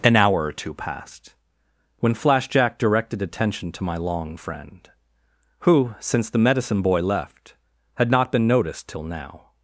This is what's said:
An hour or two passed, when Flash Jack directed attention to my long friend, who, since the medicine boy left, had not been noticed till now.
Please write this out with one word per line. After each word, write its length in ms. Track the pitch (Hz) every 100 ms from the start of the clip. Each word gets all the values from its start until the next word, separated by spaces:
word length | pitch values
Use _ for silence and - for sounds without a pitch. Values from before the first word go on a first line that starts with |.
An 120 | 120
hour 300 | 113 101 92
or 60 | 76
two 220 | - 80
passed, 640 | 71 - 69 - - - _ _ _ _ _ _ _
when 160 | 117
Flash 320 | 117 147 135 -
Jack 320 | 139 123 -
directed 420 | 113 107 - 104
attention 500 | 95 - 110 - 87
to 100 | -
my 140 | 92 85
long 380 | 87 85 80
friend, 560 | 80 - 73 76 - - _ _ _ _ _ _ _
who, 340 | - 160 123 107
since 300 | - 120 110
the 80 | 117
medicine 440 | 117 135 - 101
boy 200 | 92 90
left, 540 | 90 98 69 _ - _ _ _ _ -
had 140 | 120
not 220 | 127 127
been 160 | 120 113
noticed 400 | 123 80 - -
till 160 | 80
now. 460 | 80 82 71 80 _ _